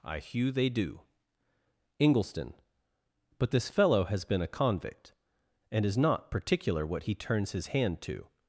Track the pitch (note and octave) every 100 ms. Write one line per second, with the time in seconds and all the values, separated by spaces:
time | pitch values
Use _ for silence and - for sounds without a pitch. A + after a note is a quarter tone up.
0 | - D#2 - A#2 C3 C3 B2+ A#2+ F2+ -
1 | _ _ _ _ _ _ _ _ _ _
2 | D3 B2 F#2+ - B1+ - _ _ _ _
3 | _ _ _ _ A#2+ B2+ - - G3 G#2+
4 | E2+ G2 - F#2+ E2 - C3+ F#2 A1 -
5 | - _ _ _ _ _ _ A2+ G2+ G2+
6 | D#3 A#2+ - G2+ - F3+ - E2 D2+ E2+
7 | - G2+ - G#2+ G2 F#2+ - C3+ A2+ E2
8 | - G1+ - _